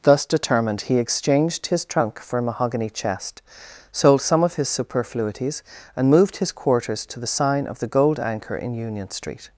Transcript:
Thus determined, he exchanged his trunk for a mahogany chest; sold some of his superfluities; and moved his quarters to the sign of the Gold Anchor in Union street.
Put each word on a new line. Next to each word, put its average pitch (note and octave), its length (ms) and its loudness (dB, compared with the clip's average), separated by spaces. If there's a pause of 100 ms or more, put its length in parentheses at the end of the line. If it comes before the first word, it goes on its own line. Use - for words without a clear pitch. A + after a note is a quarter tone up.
Thus D3 220 6
determined, A#2 560 0
he B2+ 160 0
exchanged C#3+ 680 0
his E3+ 180 -2
trunk A#2 340 -2
for - 220 -6
a - 20 -2
mahogany A#2 480 -2
chest; - 520 -8 (500)
sold C#3 300 6
some E3 220 2
of F3 120 0
his C#3+ 140 -2
superfluities; A#2+ 920 -4 (320)
and C3 140 2
moved F3 280 6
his F#3 140 -2
quarters A#2+ 560 -2
to - 120 -12
the A#2 80 -8
sign C#3 400 0
of - 120 -10
the A#2 80 -4
Gold C#3+ 320 2
Anchor G#2+ 360 -6
in A#2+ 180 -6
Union A2 380 -6
street. - 360 -12 (120)